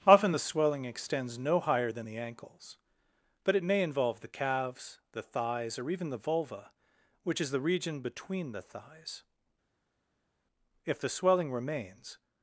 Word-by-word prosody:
Often 200 0 +11
the 155 -4 +2
swelling 150 -4 +2
extends 125 0 -4
no 150 +8 +3
higher 125 -8 +2
than 115 0 -9
the 110 0 -10
ankles, 115 0 -11 0.7
but 195 +1 +5
it 195 - +3
may 195 +2 +4
involve 135 -9 +1
the - - -13
calves, 130 -1 -3
the - - -5
thighs, 120 0 -3
or 125 - -5
even 180 -4 -2
the 125 - -4
vulva, 155 +7 -3 0.5
which 165 0 0
is 145 -5 -1
the 140 -2 0
region 165 -3 0
between 165 +4 -6
the - - -8
thighs. - - -12 1.6
If - - -2
the - - -1
swelling 185 -4 +4
remains 125 -5 -6
140 Hz, 155 wpm, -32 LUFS, 120-170 Hz, 1.6 s, Often